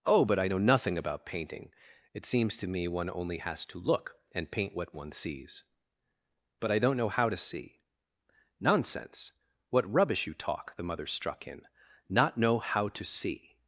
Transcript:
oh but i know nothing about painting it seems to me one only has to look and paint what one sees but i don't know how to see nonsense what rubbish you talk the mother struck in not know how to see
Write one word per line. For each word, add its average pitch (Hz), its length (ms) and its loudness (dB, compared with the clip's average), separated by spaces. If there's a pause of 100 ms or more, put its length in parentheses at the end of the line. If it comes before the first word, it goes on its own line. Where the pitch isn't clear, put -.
oh 185 200 6
but 104 140 4
i 95 80 2
know 95 140 2
nothing 104 380 4
about 76 280 -4
painting - 480 -8 (400)
it - 120 -10
seems 117 320 2
to 98 100 -4
me 90 200 -2
one 87 220 -2
only 87 300 -4
has 82 280 -6
to - 120 -12
look - 380 0 (140)
and 82 200 -6
paint 98 240 -4
what 85 200 -6
one 73 160 -10
sees 71 520 -10 (960)
but 107 120 0
i 107 80 4
don't 127 180 4
know 117 120 0
how 117 200 2
to 98 80 -2
see - 440 -10 (760)
nonsense - 760 0 (360)
what 117 220 2
rubbish 139 360 2
you 80 60 -8
talk - 440 -6
the 87 60 -6
mother 82 240 -4
struck - 400 -6
in - 200 -14 (420)
not 120 280 4
know 117 220 4
how 104 300 0
to - 160 -8
see - 520 -6 (100)